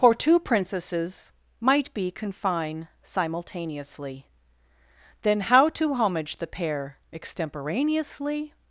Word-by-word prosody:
For 240 -2 +9
two 325 +8 +6
Princesses 185 - -2 0.3
might 270 +4 +3
be 190 -4 -2
confine 175 -5 -3 0.2
simultaneously 155 -6 -5 1.0
Then, 210 -1 +3
how 255 +8 +8
to 310 -2 0
homage 180 - 0
the 170 - -5
pair 150 -5 -4 0.2
extemporaneously? 285 - -3
185 Hz, 95 wpm, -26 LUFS, 160-255 Hz, 1.0 s, For